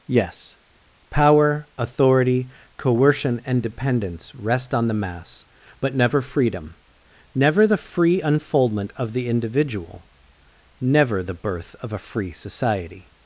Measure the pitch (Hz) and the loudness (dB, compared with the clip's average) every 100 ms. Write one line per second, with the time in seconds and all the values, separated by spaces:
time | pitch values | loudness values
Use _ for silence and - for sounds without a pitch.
0 | - 123 90 - - - _ _ _ _ | 2 0 0 -6 -12 -12 _ _ _ _
1 | _ - 147 151 147 147 147 - 123 - | _ 2 6 6 4 0 -6 -6 -6 2
2 | 131 131 127 127 127 - - - 135 117 | 4 4 4 0 -4 -16 -20 -4 0 4
3 | 139 139 135 120 - 127 113 - 135 123 | 4 2 -4 -4 -2 -2 -2 -4 -2 -2
4 | 98 85 - 123 107 127 - 123 117 107 | -2 -8 -14 -8 -2 -2 0 0 0 -2
5 | 98 87 - - - _ - - 135 131 | -4 -8 -12 -16 -16 _ -20 -6 -2 2
6 | 123 147 127 151 117 92 80 - _ _ | 2 2 0 0 0 0 -12 -18 _ _
7 | _ _ _ 131 143 165 214 208 - - | _ _ _ 2 2 4 2 2 -2 0
8 | 170 185 151 151 - 147 127 104 101 - | 2 2 2 0 2 2 2 0 -6 -6
9 | 117 120 120 117 113 127 147 107 82 - | -6 -4 -2 -2 0 -2 -2 -4 -10 -16
10 | _ _ _ _ _ _ _ _ 127 151 | _ _ _ _ _ _ _ _ 0 2
11 | 131 101 92 87 107 87 - - 113 104 | 2 0 -4 -6 -4 -6 -10 -14 -8 -8
12 | - 117 92 - 101 - 123 101 85 92 | -6 -4 -4 -8 -10 -4 -2 -2 -4 -14
13 | - _ | -20 _